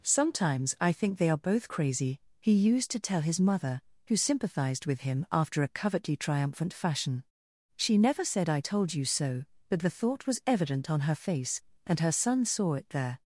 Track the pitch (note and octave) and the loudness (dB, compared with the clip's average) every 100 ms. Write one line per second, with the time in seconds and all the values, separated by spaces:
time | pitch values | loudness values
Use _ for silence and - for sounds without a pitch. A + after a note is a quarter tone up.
0 | - - D#4 - E3+ C3+ C3 - F3 E3+ | 2 2 2 2 0 0 -2 0 0 0
1 | G#3 F#3+ E3 D#3 F3+ A3 - - C#3+ B2+ | -2 0 2 2 0 -2 -2 -2 -2 0
2 | C3 C3+ - - - G3+ G#3 B3 - A#3+ | -2 -4 -12 -4 2 4 4 2 0 -6
3 | - F#3 D3+ E3+ F#3+ G3 C3+ B2+ - - | -2 0 0 2 2 2 -2 -6 -8 -20
4 | - G#3+ - C#4+ G3 - C3+ C3 - C3 | -2 0 2 0 -2 -2 -2 -2 -2 -2
5 | C3+ C3 F3 E3 D3+ D3+ C#3+ - G3+ F#3 | -2 -2 0 0 0 0 -2 0 -2 0
6 | - D3 - C#3+ C#3+ - E3+ - F3 C#3+ | -2 -4 0 0 0 -2 -6 -2 -2 -2
7 | C#3+ B2+ - _ _ _ _ - - G#3 | -2 -4 -8 _ _ _ _ -6 2 4
8 | A#3 D4+ F4 G3+ E3 D3 - G#3 F3+ D3+ | 4 2 -2 0 0 0 0 -2 0 -2
9 | C3 - C#3+ B2+ C3+ - _ F3+ F3 - | -2 -2 -2 -4 -8 -20 _ 0 0 0
10 | A#3 C4 - A#3+ - A#3 D#3 C3+ C3+ D#3 | -2 -2 -4 -2 0 0 2 -2 0 0
11 | C#3+ D3+ - D3+ B2+ - - - - E3+ | 0 -2 -2 -4 -4 -8 -12 -16 -4 0
12 | E3 D#3 A#3+ B3+ A#3 - F#3 C#3 - C#3+ | 2 0 0 0 0 0 0 -2 -4 -4
13 | B2+ B2 _ | -4 -6 _